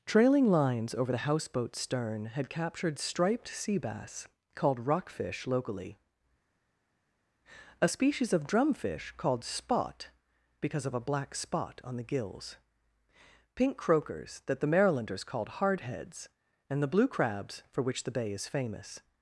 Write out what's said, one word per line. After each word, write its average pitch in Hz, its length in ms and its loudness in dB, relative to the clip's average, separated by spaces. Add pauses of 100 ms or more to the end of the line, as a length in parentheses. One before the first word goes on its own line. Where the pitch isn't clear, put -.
Trailing 254 460 6
lines 127 420 4
over 123 200 0
the 120 140 0
houseboat 143 500 -2
stern 110 520 -4
had 123 220 -4
captured 165 480 -4
striped - 500 0
sea - 300 -2
bass, 107 500 -8 (280)
called 127 320 2
"rockfish" 143 580 -2
locally, 107 520 -2 (1800)
a 175 80 6
species 262 460 2
of 151 140 2
drumfish 202 720 0
called 127 260 0
"spot" - 640 -2 (520)
because 143 260 -2
of 127 80 -4
a 120 120 -4
black 139 280 -2
spot - 500 -4
on 123 120 -8
the 117 100 -6
gills, 107 500 -6 (1000)
pink 262 200 2
croakers 135 680 0
that 135 140 -2
the 147 60 0
Marylanders 156 580 2
called - 340 -6
"hardheads," 123 680 -4 (420)
and 143 120 0
the 139 100 0
blue 233 160 6
crabs 104 640 -2
for 139 120 -2
which 123 220 -2
the 127 80 -4
bay 113 200 -2
is 98 140 -6
famous. 113 560 -6 (180)